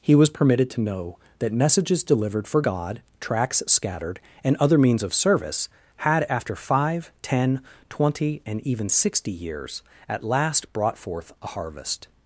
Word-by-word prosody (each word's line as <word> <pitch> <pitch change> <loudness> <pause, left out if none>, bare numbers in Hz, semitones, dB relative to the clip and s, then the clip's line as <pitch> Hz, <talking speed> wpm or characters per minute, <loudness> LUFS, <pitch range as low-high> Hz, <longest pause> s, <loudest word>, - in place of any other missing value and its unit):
He 150 - +6
was 150 +1 +8
permitted 130 -4 +3
to 120 - -4
know 95 -5 -5 0.2
that 115 -2 -2
messages 165 +7 +3
delivered 105 -1 0
for 155 - +2
God, 90 -11 -4 0.2
tracts - - 0
scattered, - - +2 0.2
and 135 +1 +3
other 145 +2 +5
means 120 -6 +4
of 100 - -6
service - - +2 0.3
had, 155 0 +2
after 125 -4 -3
five, 155 +5 -1
ten, 130 0 0 0.3
twenty, 150 0 -1
and 110 0 -6
even 120 -6 -3
sixty 195 - +2
years, 85 -4 -9 0.2
at - - -6
last 140 +7 0
brought - - -2
forth - - -10
a - - -11
harvest. 80 -2 -7
130 Hz, 155 wpm, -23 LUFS, 105-150 Hz, 0.3 s, was